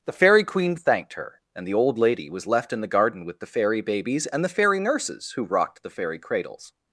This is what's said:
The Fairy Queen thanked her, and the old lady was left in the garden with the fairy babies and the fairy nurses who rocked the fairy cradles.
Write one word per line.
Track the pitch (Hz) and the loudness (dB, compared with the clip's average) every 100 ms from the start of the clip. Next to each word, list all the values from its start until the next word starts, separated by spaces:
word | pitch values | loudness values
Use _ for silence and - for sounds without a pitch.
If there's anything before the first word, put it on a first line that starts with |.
| - | -10
The | - | 4
Fairy | 185 214 | 8 8
Queen | 208 190 180 | 4 0 0
thanked | 170 - 107 - | 2 2 2 -2
her, | - - _ _ | -12 -12 _ _
and | - 90 | -10 -2
the | |
old | 101 131 113 | 2 2 4
lady | 117 120 73 | 2 2 -6
was | 90 92 | -10 -2
left | 117 - | -2 -2
in | 113 | -8
the | 107 | -2
garden | 101 113 95 | 2 0 -2
with | 85 85 | -12 -12
the | - | -8
fairy | 117 104 110 | -2 0 0
babies | 107 104 120 139 - | -2 -4 -2 -4 -4
and | - | -4
the | 180 | -2
fairy | - 208 190 | 2 2 2
nurses | 208 294 - - - | -2 -2 -6 -10 -10
who | - | -8
rocked | 95 92 82 - | -2 0 0 -6
the | - | -16
fairy | - 85 82 | -8 -6 -6
cradles. | - 107 - 52 - _ _ | -4 -4 -4 -14 -20 _ _